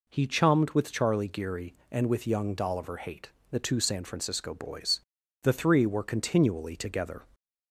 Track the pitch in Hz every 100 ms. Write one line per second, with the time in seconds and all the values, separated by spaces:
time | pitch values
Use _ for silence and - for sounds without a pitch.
0 | _ - 135 - 160 151 151 151 143 -
1 | 117 107 104 104 95 90 87 _ _ 120
2 | 120 117 113 107 104 95 95 90 87 87
3 | - 78 - _ _ 123 - 123 - 98
4 | 87 90 - 90 - 80 - - - -
5 | _ _ _ _ 135 127 165 160 113 104
6 | - 113 - 175 135 82 80 82 104 95
7 | 85 85 _ _ _ _ _